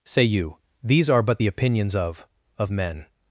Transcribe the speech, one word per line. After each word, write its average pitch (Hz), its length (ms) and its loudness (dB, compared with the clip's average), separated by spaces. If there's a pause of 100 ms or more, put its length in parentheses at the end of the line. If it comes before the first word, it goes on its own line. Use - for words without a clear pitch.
"Say - 200 2
you, 98 340 0 (260)
'These 143 280 2
are 123 100 4
but 113 200 -2
the 107 100 0
opinions 104 480 -2
of 85 320 -6 (280)
of 101 140 -4
men'? 87 380 -6 (240)